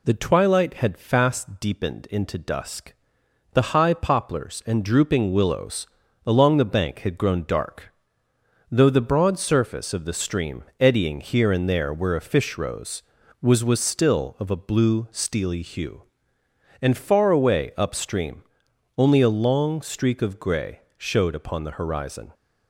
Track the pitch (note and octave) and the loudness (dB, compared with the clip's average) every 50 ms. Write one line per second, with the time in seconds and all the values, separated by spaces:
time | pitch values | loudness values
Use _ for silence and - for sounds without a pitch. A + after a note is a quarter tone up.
0 | _ A#2+ A2 - - - F3 F3 G3 G3 F#3 F#3 F3+ D3+ - - B2 G#2+ E2+ - | _ 0 -2 0 0 2 4 4 4 4 4 2 0 -2 -2 -2 -2 -2 -2 -6
1 | - - - B2 B2+ B2+ B2 - - - G2+ - - G#2 G2 _ F#2 D#2 A#1+ A1 | -6 0 2 2 2 2 0 -4 -12 -12 -14 -6 -6 -6 -4 _ -4 -6 -6 -8
2 | - - G2 G#2 G2 - - F2+ D2+ - D#2 C2+ - - - - _ - _ _ | -12 -6 -4 -4 -4 -4 -6 -10 -6 -4 -6 -6 -6 -10 -14 -16 _ -20 _ _
3 | _ _ _ _ _ _ _ _ _ _ _ B2+ A#2+ - - D#3 D#3+ E3+ E3+ E3+ | _ _ _ _ _ _ _ _ _ _ _ -2 0 2 2 2 2 2 2 0
4 | - - C#3+ A#2+ - - E2+ D#2 - F#2 - - _ - A2+ A2+ F#2+ G2 A2+ C#3 | 0 0 0 0 0 -4 -8 -8 -8 -8 -14 -12 _ -2 -2 -2 0 4 4 4
5 | D3+ D3 D#3 B2+ A2 F#2+ F#2 G2+ G2 F2 C#2 G1+ G1+ G#1 - - - _ _ _ | 4 4 2 0 2 2 2 2 2 2 0 -4 -6 -10 -12 -12 -12 _ _ _
6 | _ _ _ _ _ A#2 A2+ B2+ C#3 D3 D#3 D3 B2+ G2+ - A2 F2 C#2+ - - | _ _ _ _ _ 2 4 6 6 6 6 4 2 2 2 0 0 0 -6 -6
7 | - G2+ F2 - G#2 G2 F#2 F2+ D#2+ - E2+ D#2 - - - - - - _ _ | -6 -6 -4 0 0 0 0 0 -2 -2 -2 -2 -2 -4 -12 -20 -20 -20 _ _
8 | _ _ _ _ _ _ _ _ _ _ _ _ _ _ A#2+ A#2 C3+ C#3 C3 C3+ | _ _ _ _ _ _ _ _ _ _ _ _ _ _ 4 6 6 6 6 2
9 | A#2+ A#2 C#3+ D3+ F3 G3 F#3+ F#3 - - D#3 C3+ A#2 - - C2+ - - - F2+ | 0 2 0 2 2 0 0 -2 -2 0 0 0 0 -2 -6 -10 -8 -6 -8 -6
10 | D#2 D#2+ E2+ - - - - G2 E2 D2+ C2 A#1+ - - _ _ B2+ C3 B2 A2+ | -6 -6 -6 -6 -6 -4 -4 -4 -4 -4 -8 -12 -16 -20 _ _ 4 4 4 4
11 | F2 D#2 D2 C#2+ - - - A#2+ A2+ G#2 F#2+ F2+ F2+ F#2 F2+ F2 D2+ C#2 D2+ D#2+ | 0 -2 -4 -8 -8 -2 0 2 2 2 2 0 0 0 0 0 -2 -4 -4 -4
12 | F#2+ F#2 E2+ D#2+ - - - C#3+ - - - - D#2 B1 A#1+ - - - - - | -2 -2 -2 -2 -4 0 0 0 0 0 -8 -8 -8 -8 -8 -10 -12 -12 -12 -14
13 | _ _ _ _ _ _ _ _ - A#2+ B2 A2+ A#2 A#2 A#2+ - - - - - | _ _ _ _ _ _ _ _ 2 2 4 4 4 0 0 0 -2 -6 -2 0
14 | E3 D3+ A2 D#2 C2+ C2 - _ G#2 F#2+ G2 E2+ - - G#2+ A2 A2+ A2+ A2 A2 | 2 2 2 2 -2 -6 -8 _ -6 -6 -6 -6 -4 -2 2 2 4 4 2 0
15 | A2+ - - - - - - G#2+ F#2+ F2+ F2 F2 E2+ - - F#2+ E2 C2+ - - | -4 -8 -8 -8 -8 -4 -4 -4 -2 -2 -4 -6 -8 -10 -8 -8 -8 -8 -10 -16
16 | _ _ _ _ _ _ _ _ _ _ _ _ _ _ _ _ - C3 B2 - | _ _ _ _ _ _ _ _ _ _ _ _ _ _ _ _ 0 0 0 -2
17 | - - G3+ G3+ G#3 G3+ F3 D3 C3 B2+ G2+ D#2+ C2 A#1+ - - G2+ G2 - - | 0 2 2 4 4 4 2 4 4 2 2 2 -2 -4 -4 -4 -4 -4 -4 -10
18 | - - - G2 E2 C#2+ B1 - _ _ _ _ _ _ _ _ _ _ _ - | -8 -6 -4 -4 -4 -6 -10 -14 _ _ _ _ _ _ _ _ _ _ _ 2
19 | B2+ C#3+ C#3+ C#3 B2+ A2+ G#2+ G#2+ A2+ B2 C3 C#3 D3 D3+ D#3+ D#3 - - - - | 4 4 6 6 4 4 2 2 0 0 0 0 -2 -2 -4 -6 -8 -12 -8 -2
20 | C3+ B2+ B2 - A#2+ G2+ F#2+ - - F#2+ E2+ D2+ B1 G1+ - _ _ _ _ _ | -2 -2 0 -2 -4 -6 -6 -6 -4 -4 -2 -2 -4 -8 -12 _ _ _ _ _
21 | - - - A#2 F#2 E2+ D2+ D2+ _ - F2 E2 D#2 D2+ - - F2 E2 D#2 D2 | -10 -2 0 0 0 0 -2 -6 _ -8 -8 -6 -6 -8 -8 -6 -6 -4 -4 -6
22 | C#2+ C2+ - - A1 G#1 - _ _ _ _ _ _ | -6 -8 -12 -14 -16 -18 -20 _ _ _ _ _ _